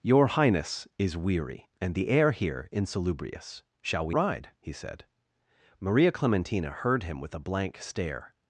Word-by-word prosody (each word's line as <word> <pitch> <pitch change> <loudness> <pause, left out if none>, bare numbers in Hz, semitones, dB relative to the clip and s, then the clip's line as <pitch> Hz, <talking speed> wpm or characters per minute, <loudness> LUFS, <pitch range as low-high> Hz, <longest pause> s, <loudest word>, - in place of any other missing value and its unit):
"Your 135 +4 +7
Highness 120 - +2
is 95 -4 0
weary 85 -2 -3
and 90 -2 -3
the 95 +1 -2
air 150 +2 +6
here 115 - -4
insalubrious. 90 -5 -4 0.2
Shall 80 - -1
we 80 - -3
ride?" - - 0
he - - -10
said. - - -12 0.8
Maria 130 - +5
Clementina 100 - 0
heard 125 - 0
him 80 -5 -8
with 70 - -11
a - - -6
blank 95 +4 -4
stare. - - -6
95 Hz, 155 wpm, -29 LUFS, 85-125 Hz, 0.8 s, Your